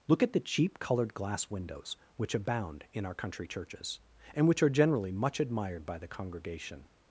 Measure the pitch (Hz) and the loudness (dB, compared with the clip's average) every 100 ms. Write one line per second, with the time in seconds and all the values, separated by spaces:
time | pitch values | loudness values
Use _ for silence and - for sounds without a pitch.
0 | - 156 247 165 - - 175 - - 123 | 4 4 6 2 0 2 2 0 0 2
1 | 113 - 101 101 - 101 87 71 - - | 2 -2 -4 -2 -4 -4 -6 -8 -10 -12
2 | _ - 110 113 98 120 92 73 - 110 | _ -6 -2 0 0 -2 -4 -8 -10 -6
3 | 98 87 95 - 85 98 85 - - - | -6 -6 -8 -8 -8 -8 -8 -10 -10 -12
4 | _ - - 151 160 160 151 135 156 135 | _ -20 -10 2 4 6 6 6 6 4
5 | 95 95 131 - 135 113 98 87 76 82 | 0 0 0 0 -2 0 -2 -6 -8 -8
6 | 85 - 95 85 85 82 - 73 67 _ | -8 -8 -8 -8 -8 -8 -10 -14 -16 _
7 | _ | _